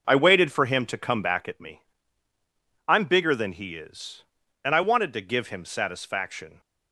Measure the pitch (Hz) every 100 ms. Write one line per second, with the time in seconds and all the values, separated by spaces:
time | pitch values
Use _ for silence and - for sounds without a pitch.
0 | - 135 165 185 165 - 127 131 117 107
1 | - 117 92 90 - - 80 78 _ _
2 | _ _ _ _ _ _ _ _ - 190
3 | 160 180 165 127 104 90 98 82 76 -
4 | - - _ _ _ _ 139 156 190 240
5 | 185 113 95 123 113 95 82 - 101 87
6 | - 98 92 - 80 80 _ _ _